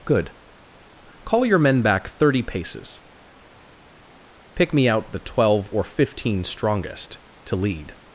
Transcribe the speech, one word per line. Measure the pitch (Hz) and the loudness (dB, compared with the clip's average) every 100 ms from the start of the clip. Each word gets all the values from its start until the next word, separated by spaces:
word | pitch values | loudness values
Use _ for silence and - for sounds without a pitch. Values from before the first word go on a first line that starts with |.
"Good. | - 117 78 - - - - - - - - - | 0 0 -2 -12 -20 -20 -20 -20 -20 -20 -20 -18
Call | - 226 | -2 0
your | 254 190 | 4 4
men | 143 131 | 4 4
back | 110 95 - | 4 2 -2
thirty | - 151 131 | 2 2 2
paces. | - - 82 - - - - - - - - - - - - - - - - - - - | -2 -6 -8 -10 -12 -14 -18 -20 -20 -20 -20 -20 -20 -20 -20 -20 -20 -20 -20 -20 -14 -2
Pick | 170 | 0
me | 147 127 | 2 2
out | 110 - | 2 -2
the | 92 | -12
twelve | - - 110 104 95 | -4 2 4 2 0
or | 107 | -4
fifteen | 92 - 139 - 120 98 | -4 -2 -2 -2 -4 -4
strongest, | 87 - 107 104 82 - - - - - | -4 -4 -2 -2 -6 -10 -12 -14 -20 -20
to | - 95 | -6 -2
lead. | 101 82 71 - - | -2 -4 -10 -20 -20